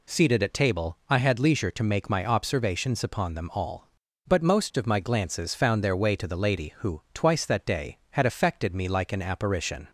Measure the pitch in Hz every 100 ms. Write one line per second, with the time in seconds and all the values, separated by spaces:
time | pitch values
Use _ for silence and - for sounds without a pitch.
0 | - - 156 117 98 - 143 85 82 -
1 | _ 135 135 117 147 143 113 - 110 101
2 | - 98 95 113 - 139 110 90 131 117
3 | 107 - 90 80 85 104 95 - _ _
4 | _ _ - 185 165 208 - - 110 104
5 | 92 120 90 - 85 - 127 110 98 92
6 | 107 101 85 87 104 92 76 - 107 78
7 | _ - 160 165 - 107 - 85 73 -
8 | _ - 127 - 175 - 101 92 92 95
9 | 92 98 92 92 104 92 - - 107